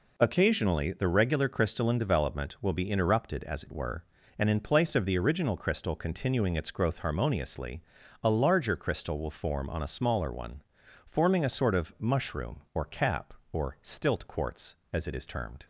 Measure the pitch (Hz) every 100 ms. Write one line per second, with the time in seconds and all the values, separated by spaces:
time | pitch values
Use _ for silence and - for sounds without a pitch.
0 | _ _ 120 - 202 220 104 78 76 -
1 | 90 90 120 139 135 - 110 - 117 120
2 | 101 85 73 73 71 - 98 85 92 98
3 | 87 110 - 69 80 73 - - 62 80
4 | _ _ _ - 107 107 - 151 170 131
5 | 95 90 101 170 147 87 - 76 87 78
6 | 82 82 127 131 95 82 - - 85 -
7 | 82 76 139 104 65 - 62 73 _ -
8 | - - 113 110 139 185 117 82 - 78
9 | - 76 78 - 80 71 69 80 73 -
10 | 123 110 73 60 58 67 _ _ - -
11 | - - 175 185 139 - 127 92 85 -
12 | 110 135 - 71 58 - _ 82 71 -
13 | 135 78 - - _ 85 69 - - -
14 | 151 113 - - 67 - - - _ 82
15 | 78 65 - 65 55 64